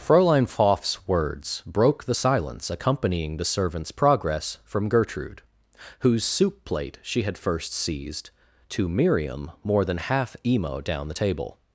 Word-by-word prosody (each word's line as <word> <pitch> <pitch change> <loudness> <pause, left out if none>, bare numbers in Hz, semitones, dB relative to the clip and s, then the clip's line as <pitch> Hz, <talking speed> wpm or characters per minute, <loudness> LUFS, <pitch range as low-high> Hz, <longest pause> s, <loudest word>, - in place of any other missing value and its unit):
Fräulein 155 -9 +6
Pfaff's 95 -2 +2
words 75 -6 -1
broke - - +3
the - - 0
silence - - 0
accompanying 85 - -1
the 85 - -4
servant's 85 -4 -1
progress 110 - +2
from 105 +1 -3
Gertrude 115 -1 0 0.6
whose 115 -4 +3
soup 195 +1 +2
plate 70 -2 -6
she - - -1
had - - -5
first - - -3
seized, 75 -2 -3 0.4
to 90 - -2
Miriam 80 - 0
more 105 -1 +2
than 90 -2 -3
half 130 +7 -1
emo 95 - 0
down 70 +1 -5
the 75 - -8
table. - - -3
95 Hz, 145 wpm, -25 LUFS, 75-120 Hz, 0.6 s, Fräulein